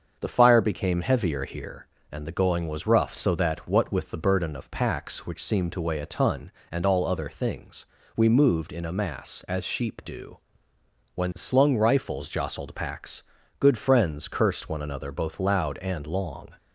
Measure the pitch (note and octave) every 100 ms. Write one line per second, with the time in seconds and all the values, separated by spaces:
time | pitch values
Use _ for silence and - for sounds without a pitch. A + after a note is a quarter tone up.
0 | _ _ - - B2 A#2+ G#2+ F#2+ F#2+ F2
1 | F2 B2+ G2 C#2 C2+ D2+ - - - _
2 | _ D2 D2+ F2 F#2 F2 E2 D#2 G#2+ A2+
3 | D2 - G#2 E2+ E2+ D#2 - G2+ - F#2+
4 | - E2 G2 F#2+ E2 C#2 - - B2 D2+
5 | - - - E2 - G#2 F2 F#2 E2 D2+
6 | D#2 - B2+ C#2+ C2 _ _ E2+ F#2+ F#2
7 | D#2+ E2+ D2 - A#2+ C2+ - - - _
8 | _ - A2+ A#2+ C#3+ E2 D#2 E2+ E2 F#2
9 | F#2+ C#2+ - - - F#2 - - A#2 -
10 | - B1+ G#1 - _ _ _ _ _ _
11 | _ - F2+ - - B2+ D3 A#2+ A2 C3+
12 | - C#2 C#2 - D2 - C#2+ - D2 C#2+
13 | - - - _ _ _ C#3 A#2+ - C3
14 | F2 D2 - - G#2+ - - D2+ D2 C#2
15 | C#2+ C#2+ D#2+ - F#2+ G2 D#2 C#2+ F#2+ E2
16 | D2+ F#2 F2+ D#2 E2+ - _